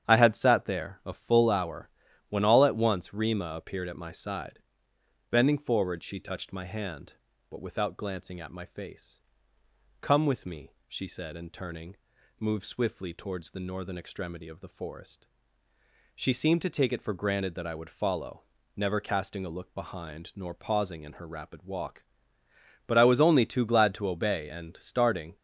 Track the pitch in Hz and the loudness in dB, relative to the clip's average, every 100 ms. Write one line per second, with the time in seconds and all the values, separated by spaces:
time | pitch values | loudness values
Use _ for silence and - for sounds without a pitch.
0 | - 113 117 107 131 113 - 90 82 98 | 6 8 8 8 4 4 2 -4 -4 -10
1 | - - _ 117 117 98 87 78 - _ | -12 -12 _ 4 6 2 -2 -8 -14 _
2 | _ _ _ 104 104 120 143 104 113 95 | _ _ _ 2 6 8 8 4 2 0
3 | - 104 110 110 85 80 - 95 90 80 | -4 -4 -2 0 -4 -6 -6 -6 -6 -8
4 | 82 - 101 95 73 - _ _ _ _ | -12 -10 -8 -8 -10 -16 _ _ _ _
5 | _ _ _ 120 131 147 - 113 92 85 | _ _ _ 2 4 2 0 0 2 -2
6 | - 98 - 92 - 95 90 107 98 78 | -6 -10 -8 -10 -8 -10 -8 -6 -6 -10
7 | - _ _ _ _ 78 87 107 104 - | -16 _ _ _ _ -12 -8 -4 -4 -4
8 | 101 92 - 90 82 90 87 - 92 - | -8 -8 -10 -12 -10 -12 -12 -12 -12 -14
9 | - - _ _ _ _ _ _ _ _ | -20 -20 _ _ _ _ _ _ _ _
10 | - 147 156 123 92 80 69 _ _ - | 2 4 4 -2 -6 -10 -12 _ _ -10
11 | 95 - 80 82 85 - 92 82 82 - | -8 -8 -10 -10 -12 -10 -10 -10 -12 -16
12 | _ _ _ _ 107 107 - - 117 _ | _ _ _ _ -2 -2 -6 -2 -2 _
13 | 92 82 101 92 80 95 92 92 92 87 | -10 -8 -6 -6 -8 -10 -8 -6 -6 -8
14 | - - 87 85 80 78 80 _ 87 69 | -10 -8 -8 -8 -12 -14 -16 _ -10 -10
15 | - - _ _ _ _ _ _ _ _ | -16 -20 _ _ _ _ _ _ _ _
16 | _ - - 123 156 165 175 - 127 127 | _ -4 -2 0 2 2 0 0 0 0
17 | - 95 101 98 95 87 82 80 80 - | -6 -2 0 0 -2 -4 -6 -8 -10 -2
18 | 101 90 69 - _ _ _ - 101 104 | -2 -2 -6 -14 _ _ _ -4 0 0
19 | - 101 95 98 92 85 92 - 85 92 | 0 -2 -2 -6 -6 -8 -10 -12 -10 -10
20 | 82 76 85 - 90 - - 107 95 82 | -10 -12 -14 -10 -10 -10 -2 0 0 -6
21 | 76 - 85 78 76 80 92 95 76 - | -12 -14 -12 -10 -12 -16 -8 -8 -8 -10
22 | _ _ _ _ _ _ _ _ - 113 | _ _ _ _ _ _ _ _ 2 6
23 | 123 123 160 143 113 131 113 117 104 95 | 8 8 8 8 4 0 4 6 4 2
24 | 98 85 107 90 76 82 82 - - - | -4 0 -2 -2 -4 -10 -12 -12 -4 2
25 | 120 92 80 - | 2 2 -6 -14